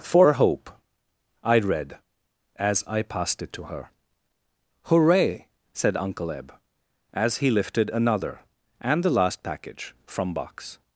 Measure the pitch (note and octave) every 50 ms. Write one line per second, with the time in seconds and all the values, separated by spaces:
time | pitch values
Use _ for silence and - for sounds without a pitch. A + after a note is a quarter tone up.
0 | - - - F3 F#3 D3 C#3+ B2 B2+ F#2 D2 - _ - - _ _ _ _ _
1 | _ _ _ _ _ _ _ _ - A#2 A#2 A#2 G#2 G2 F2 D#2 D2 C#2 - -
2 | _ _ _ _ _ _ _ _ _ _ _ - G2+ G#2 G#2 - - - A2 A2
3 | G#2+ _ - F#2 F2 - - - E2+ - - - E2+ D#2 E2 C#2+ B1+ - _ _
4 | _ _ _ _ _ _ _ _ _ _ _ _ _ _ _ _ _ - E3 E3+
5 | D#3 D#3+ F3 F#3+ E3 G2+ E2 - - _ _ _ _ _ _ - - A2 F#2 D#2
6 | F#2 G2 F#2+ - F2 E2 D#2 C#2 C2+ C2 - _ _ _ _ _ _ _ _ _
7 | _ _ - G2 G#2+ A#2+ - - C#3 C3+ A#2 G#2 G2 - - A#2 G#2+ G#2 - A#2
8 | A#2 A#2 A2 G2 E2 C#2+ - - _ _ _ _ _ _ _ _ - B2 C#3+ E3+
9 | F3 F3+ C3+ G#2 F#2 F#2 - _ - F#2 D#2 - - - - - - - - _
10 | _ - - - F#2+ F#2 E2+ D2 C2+ - _ - - - - _ _ _ _